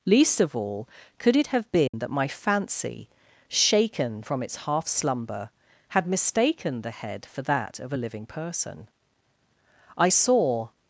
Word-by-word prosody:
Least 230 +5 +6
of 160 -10 +1
all, 105 -2 -6 0.3
could 240 +1 +4
it 295 0 +4
have 240 -3 -2
been 140 -10 +2
that 120 - -5
my 135 -1 0
fancy, 205 +7 -3 0.4
shaken 210 - +3
from 130 +2 -4
its - - -7
half 150 +2 -3
slumber, 115 -7 -2 0.4
had 190 -2 +1
mistaken 190 - 0
the 115 - -7
head 105 -3 -10
for 135 - -9
that 140 0 -2
of 125 - -11
a - - -1
living 115 -4 -6
person. 160 +9 -6 1.1
I 175 - +5
saw 155 - +4
145 Hz, 150 wpm, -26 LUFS, -, 1.1 s, Least